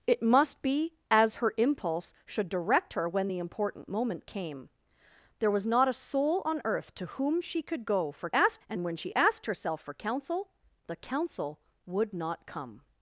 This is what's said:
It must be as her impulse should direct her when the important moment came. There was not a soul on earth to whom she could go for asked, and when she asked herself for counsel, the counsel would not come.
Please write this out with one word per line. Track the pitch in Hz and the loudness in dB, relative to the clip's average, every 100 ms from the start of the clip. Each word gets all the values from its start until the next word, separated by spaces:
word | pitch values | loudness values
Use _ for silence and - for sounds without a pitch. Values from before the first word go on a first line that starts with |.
| - | 2
It | - | 2
must | 226 254 302 - | 6 6 6 0
be | 262 277 330 _ _ | 0 0 -2 _ _
as | 220 226 | 6 6
her | - 226 220 | 4 0 2
impulse | 254 285 180 160 - - | 2 2 -2 -2 -4 -14
should | - - 180 | -6 -4 -2
direct | 180 170 277 - | -2 2 2 2
her | 208 170 | -2 0
when | 190 196 | 0 0
the | 180 | -2
important | 170 - 208 - - | -6 -4 -4 -4 -6
moment | 202 240 170 - | -2 -2 -4 -8
came. | 196 170 139 - _ _ _ _ _ _ _ | -8 -8 -8 -14 _ _ _ _ _ _ _
There | 214 | 0
was | 202 208 | 2 2
not | 233 269 | 4 4
a | |
soul | 247 - 277 294 349 | 2 -2 0 2 2
on | 320 320 | 0 -2
earth | - 175 - - | -2 -4 -4 -10
to | 180 | -10
whom | - 277 330 | -2 0 0
she | - 330 | -2 -6
could | - 311 214 | -4 -6 0
go | 202 156 | 0 0
for | - 170 | -4 -2
asked, | 247 403 - - | 2 2 0 -6
and | 185 | -4
when | 175 170 | -4 -4
she | 170 - | -4 2
asked | 359 - - | 2 2 -4
herself | 185 180 156 | -4 -4 -4
for | - | -8
counsel, | - 208 262 - 339 403 _ _ _ - | -8 -4 -4 -4 -4 -6 _ _ _ -12
the | 165 | -10
counsel | - 285 339 - 147 151 _ _ - | -6 -4 -4 -4 -6 -8 _ _ -6
would | 185 214 | -2 -2
not | 190 160 170 - | -2 -4 -6 -8
come. | 165 127 107 _ _ | -10 -10 -14 _ _